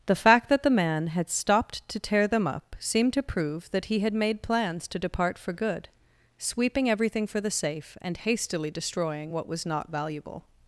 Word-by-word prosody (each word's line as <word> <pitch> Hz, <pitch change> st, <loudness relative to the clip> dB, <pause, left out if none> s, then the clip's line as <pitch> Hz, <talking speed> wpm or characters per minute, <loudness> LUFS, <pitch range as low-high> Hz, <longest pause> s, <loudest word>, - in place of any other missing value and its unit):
The 195 Hz, -, +5 dB
fact 225 Hz, +6 st, +8 dB
that 280 Hz, -1 st, +4 dB
the 290 Hz, -, +5 dB
man 165 Hz, -, +2 dB
had 170 Hz, 0 st, -2 dB
stopped 205 Hz, +6 st, +1 dB
to 220 Hz, -, -5 dB
tear 205 Hz, 0 st, +3 dB
them 220 Hz, -2 st, +2 dB
up -, -, -7 dB
seemed 235 Hz, +3 st, +2 dB
to 275 Hz, -, +1 dB
prove 160 Hz, -6 st, -4 dB
that 190 Hz, -1 st, -1 dB
he 220 Hz, -1 st, 0 dB
had 215 Hz, +1 st, 0 dB
made 215 Hz, 0 st, 0 dB
plans 215 Hz, -8 st, -1 dB
to 190 Hz, -, -5 dB
depart 180 Hz, 0 st, -1 dB
for 185 Hz, -, -7 dB
good, 220 Hz, +5 st, -4 dB, 0.5 s
sweeping 250 Hz, +1 st, 0 dB
everything 220 Hz, -1 st, +1 dB
for 210 Hz, +1 st, -3 dB
the 215 Hz, 0 st, -3 dB
safe 150 Hz, -3 st, -3 dB
and 175 Hz, -2 st, -6 dB
hastily 185 Hz, -8 st, -1 dB
destroying 160 Hz, -1 st, -4 dB
what 165 Hz, -1 st, -5 dB
was 165 Hz, +1 st, -5 dB
not 155 Hz, -1 st, -4 dB
valuable. 150 Hz, 0 st, -7 dB
195 Hz, 195 wpm, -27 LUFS, 165-220 Hz, 0.5 s, fact